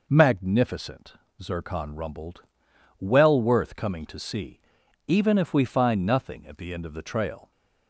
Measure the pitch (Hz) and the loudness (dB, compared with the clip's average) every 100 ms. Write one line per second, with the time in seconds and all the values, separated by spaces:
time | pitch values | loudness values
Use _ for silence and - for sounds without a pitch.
0 | _ 147 143 95 92 107 123 - - 67 | _ 6 6 4 0 2 2 -2 -10 -16
1 | - - _ _ - 87 - 87 73 76 | -20 -20 _ _ -6 -6 -4 -6 -6 -8
2 | 80 76 80 - _ _ _ _ _ _ | -8 -8 -12 -14 _ _ _ _ _ _
3 | 95 127 156 143 113 120 85 - 107 85 | 2 6 6 4 4 2 0 -6 -6 -6
4 | 78 87 - 107 - - _ _ _ _ | -10 -12 -8 -8 -8 -14 _ _ _ _
5 | - 190 208 208 170 147 127 131 123 107 | -2 0 2 0 2 2 2 2 2 2
6 | 92 127 - - 71 76 87 87 82 78 | 2 0 -2 -14 -14 -12 -10 -8 -8 -10
7 | - 117 95 - - _ _ _ | -6 -4 -4 -8 -20 _ _ _